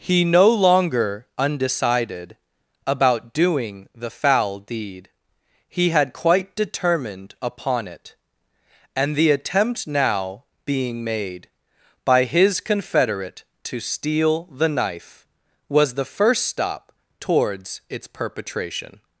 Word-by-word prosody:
He 180 -1 +3
no 175 +4 +7
longer 175 - +3
undecided 130 -8 -1 0.5
about 125 -4 +2
doing 130 - 0
the 120 0 -8
foul 115 -5 +2
deed. 100 -3 -9 0.6
He 175 -1 +1
had 145 -5 +3
quite 185 +6 +1
determined 160 - -2
upon 125 -2 -3
it; 85 - -16 0.8
and 140 +3 0
the 155 +2 +4
attempt 195 - +1
now 105 -7 -1 0.2
being 125 -4 -3
made 100 -6 -5 0.5
by 130 0 +5
his 180 +8 +3
confederate 115 - -1 0.2
to - - -5
steal 155 +2 0
the 160 -1 0
knife 110 - -5 0.4
was 150 -2 +4
the 135 +2 -2
first 210 - +2
stop - - -4 0.3
towards 95 -1 -1
its - - -9
perpetration. - - -7
135 Hz, 110 wpm, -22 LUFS, 110-170 Hz, 0.8 s, no